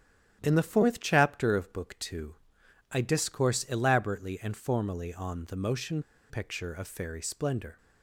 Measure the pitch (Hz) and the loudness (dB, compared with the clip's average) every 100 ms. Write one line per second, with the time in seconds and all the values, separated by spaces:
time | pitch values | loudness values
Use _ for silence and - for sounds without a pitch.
0 | _ _ _ _ 147 156 160 220 233 233 | _ _ _ _ 2 2 4 4 4 2
1 | - 156 143 - 120 101 - - - - | 4 6 6 4 2 2 0 -10 -10 -10
2 | - 87 76 - _ _ _ _ _ 131 | -8 -8 -10 -14 _ _ _ _ _ -2
3 | 123 156 - - 127 123 - 117 131 127 | 0 0 0 0 2 2 -2 0 4 4
4 | 101 98 95 95 107 104 - 120 104 87 | 2 -4 -6 -6 -6 -6 -2 0 0 -4
5 | 87 87 92 87 85 92 101 127 - 156 | -6 -6 -6 -6 -6 -4 -2 -2 -4 -6
6 | - _ _ 117 98 - 87 85 95 - | -6 _ _ -10 -8 -8 -8 -8 -12 -8
7 | 85 80 - - 143 123 - - _ _ | -8 -8 -10 -4 -4 -4 -6 -18 _ _